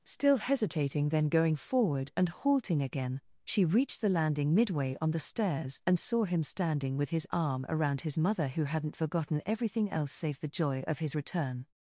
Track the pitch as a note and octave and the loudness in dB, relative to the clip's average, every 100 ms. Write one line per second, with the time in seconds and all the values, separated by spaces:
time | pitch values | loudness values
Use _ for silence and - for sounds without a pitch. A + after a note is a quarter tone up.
0 | - - C#4+ C4 - C4+ F#3+ D#3 C#3+ D3 | -6 2 4 4 2 0 0 0 0 0
1 | D3 D#3 D3+ D#3+ D#3+ D#3 - C4 G3+ C#3 | 2 2 4 4 2 0 0 0 2 0
2 | C3+ - F3 - C#4 C#4 - D#3 C3+ C3+ | -2 0 -2 0 0 0 2 -2 0 -2
3 | B2+ C3 - - - - E3+ G3+ C4+ - | -4 -4 -10 -14 -2 2 4 2 0 -2
4 | G#3 F3 D#3 D3 D3 F3 A3+ D#3 C3+ C3 | 0 2 2 2 2 4 2 0 -2 -2
5 | D#3+ D#3+ - - G3+ C#3+ C3+ - - F3+ | -2 0 -2 0 0 0 -4 -4 0 0
6 | - A#3 F#3+ F3 D#3 - E3+ D3+ C3+ C3+ | 2 0 0 0 0 0 0 0 0 -2
7 | C#3+ E3 - F3+ D#3 C3 C3 D#3 D3 C#3 | 0 -2 -2 0 0 -2 -2 0 0 0
8 | D#3+ D#3+ E3+ G#3+ C#3 D3 C#3+ D#3 D3+ - | -2 0 0 0 -2 0 -2 -2 -4 -4
9 | D#3 E3+ D#3 D3+ - A3 A3+ A3+ G3+ F3 | -2 -2 -2 -2 -2 -2 -2 0 -2 -2
10 | C#3+ - D#3 C#3+ D3 - D3+ C3 - D3+ | -2 -2 -4 -4 -6 -2 -2 0 -2 -4
11 | D#3 D3+ - F3+ C3+ B2 C3 _ | -2 -4 -4 -2 -2 -4 -10 _